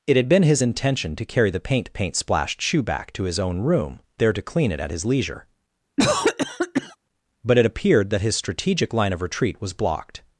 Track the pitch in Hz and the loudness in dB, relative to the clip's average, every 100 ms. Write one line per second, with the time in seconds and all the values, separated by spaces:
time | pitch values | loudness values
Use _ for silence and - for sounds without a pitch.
0 | - 127 123 185 160 147 123 - 135 131 | 4 2 4 4 6 4 2 0 -2 -2
1 | 87 80 107 - 107 87 - 131 - - | -4 -6 -2 2 2 0 -2 -2 -2 -6
2 | 92 - - 87 71 - - 165 110 71 | -4 -4 0 0 0 -4 -2 0 0 -4
3 | - - 92 87 92 90 123 170 73 65 | -6 -6 -4 -2 -2 -2 0 0 -2 -8
4 | _ - 113 101 - 170 135 76 76 85 | _ 0 0 0 -4 -2 0 -2 -4 -4
5 | 104 135 82 62 - _ _ _ _ - | -2 0 -2 -8 -18 _ _ _ _ 0
6 | 277 539 440 - - - 359 - - - | 2 2 0 -2 -8 -6 -4 -4 -6 -20
7 | _ _ _ _ 110 123 110 - 208 135 | _ _ _ _ 2 4 4 2 2 4
8 | 98 104 110 - - 92 - 185 - 113 | 4 0 0 -2 -6 -4 -2 -2 -2 0
9 | 101 87 87 - 113 78 98 - 98 78 | 0 -2 -6 -2 -2 -2 -10 -4 -2 -2
10 | - - _ | -8 -20 _